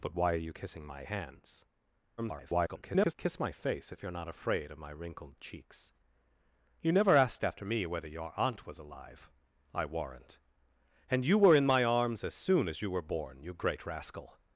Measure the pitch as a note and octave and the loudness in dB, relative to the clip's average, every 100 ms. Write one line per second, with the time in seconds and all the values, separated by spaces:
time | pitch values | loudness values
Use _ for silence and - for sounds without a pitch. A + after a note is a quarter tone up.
0 | F2+ D#2+ F2 E2+ D#2+ - - E2+ D2 C#2 | -4 2 2 2 -2 -8 -10 -10 -10 -12
1 | C#2+ G2+ D2 C2+ - - - _ _ _ | -6 -6 -6 -12 -16 -16 -18 _ _ _
2 | _ - A2+ C#2+ C#2+ F2 E2+ - - F#3 | _ -8 -6 -6 0 0 2 -4 -2 2
3 | G#3+ - F3 - A#2 - C#3 F2 - - | 2 0 -6 -2 -4 -2 -4 -4 -6 -8
4 | F#2+ F2 E2 - - G2 D2 D2+ D2 D2+ | -8 -6 -8 -6 -2 -2 -2 -10 -12 -8
5 | E2+ E2 D2 C#2+ - E2 - - - _ | -8 -10 -14 -14 -14 -14 -14 -14 -14 _
6 | _ _ _ _ _ _ _ _ D#3+ F3 | _ _ _ _ _ _ _ _ 2 4
7 | G#3 D3 B2+ - F#2+ - G2+ A2+ E2+ E2+ | 8 8 6 2 -2 -2 -2 0 0 -2
8 | D#2 D#2 D#2+ F#2+ B2+ A2+ - D2+ D2 C#2+ | -4 -8 -6 0 -2 -2 -12 -12 -14 -14
9 | C2 B1+ - _ _ _ _ F2+ D#2 D#2+ | -16 -18 -20 _ _ _ _ -4 -2 -2
10 | C#2 C2 - - _ _ _ _ _ _ | -4 -10 -18 -20 _ _ _ _ _ _
11 | _ C3 B2+ G#3 G3+ D3+ C#3 C3 A#2+ A#2+ | _ 0 4 6 8 8 8 4 4 4
12 | A#2+ A2+ F2+ - - F#3 F#2 D#2 G2+ F2+ | 2 0 -4 -4 2 2 2 -2 -2 -2
13 | D#2 E2+ C#2 C2 D#2+ F2 F#2+ D2+ F#2 D#2+ | -2 -4 -4 -10 -12 -2 -2 -2 -6 -6
14 | - - - - _ | -6 -8 -14 -20 _